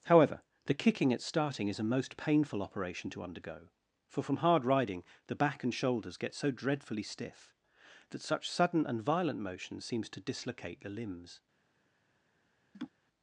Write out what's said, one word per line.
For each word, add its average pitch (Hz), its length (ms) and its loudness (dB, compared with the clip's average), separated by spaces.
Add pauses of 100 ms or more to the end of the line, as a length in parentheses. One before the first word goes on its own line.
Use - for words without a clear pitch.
However, 160 360 8 (240)
the 143 80 0
kicking 143 400 4
at - 80 0
starting 139 480 -2
is 104 100 -4
a 110 60 -2
most 123 320 0
painful 151 460 2
operation 90 500 -6
to 98 120 -8
undergo, 85 440 -12 (400)
for - 140 -4
from 135 160 0
hard 160 260 4
riding 117 400 2 (240)
the 123 80 -4
back 143 260 2
and 120 120 0
shoulders 117 440 -2
get - 160 -4
so 143 180 -2
dreadfully 120 500 -4
stiff, - 520 -12 (560)
that 135 120 -10
such - 280 -2
sudden 170 360 2
and 117 160 -2
violent 143 380 0
motion 95 420 -8
seems 113 280 -4
to 101 120 -12
dislocate 107 580 -8
the 101 100 -10
limbs. 101 520 -10 (1800)